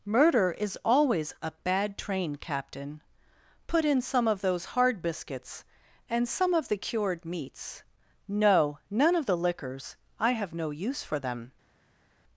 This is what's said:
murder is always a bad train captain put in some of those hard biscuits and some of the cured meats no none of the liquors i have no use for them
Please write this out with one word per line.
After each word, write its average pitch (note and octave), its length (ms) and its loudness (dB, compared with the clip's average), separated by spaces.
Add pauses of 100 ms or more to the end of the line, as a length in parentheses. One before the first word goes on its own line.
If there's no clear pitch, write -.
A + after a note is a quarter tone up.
murder A3 520 4
is G3+ 260 -4
always A#3 600 2
a D#3+ 80 -4 (120)
bad G3+ 340 0
train F#3 380 -2
captain C#3+ 640 -6 (680)
put E4 180 2
in C#4 160 4
some A#3+ 260 0
of G#3 140 0
those F3+ 240 0
hard B3 360 0
biscuits - 640 -8 (460)
and A#3+ 180 0
some F4+ 280 0
of D#4 140 0
the G#3 80 0
cured G3+ 460 -2
meats - 600 -8 (440)
no F#3+ 520 4 (100)
none C#4 260 4
of D#4 120 0
the F3+ 100 2
liquors D#3+ 580 -4 (240)
i A3+ 120 2
have G#3+ 220 -4
no D#3+ 180 -4
use F#3+ 320 -4
for - 160 -4
them B2 320 -6 (840)